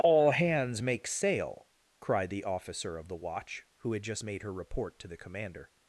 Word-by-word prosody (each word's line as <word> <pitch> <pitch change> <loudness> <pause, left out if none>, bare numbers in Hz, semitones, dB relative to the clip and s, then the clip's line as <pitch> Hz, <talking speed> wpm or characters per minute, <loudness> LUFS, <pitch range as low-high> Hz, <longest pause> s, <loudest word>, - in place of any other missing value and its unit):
"All 155 -3 +10
hands 135 -8 +4
make 125 -1 0
sail," 200 -2 +1 0.3
cried 95 0 +1
the 100 0 -4
officer 90 -3 -4
of 80 +1 -12
the - - -7
watch, 85 +1 -7
who 115 - -2
had 105 - -2
just 110 +1 -4
made 105 -3 -6
her 100 -2 -6
report 90 -2 -6
to - - -12
the 85 - -12
commander. 95 0 -9
105 Hz, 195 wpm, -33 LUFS, 95-130 Hz, 0.3 s, All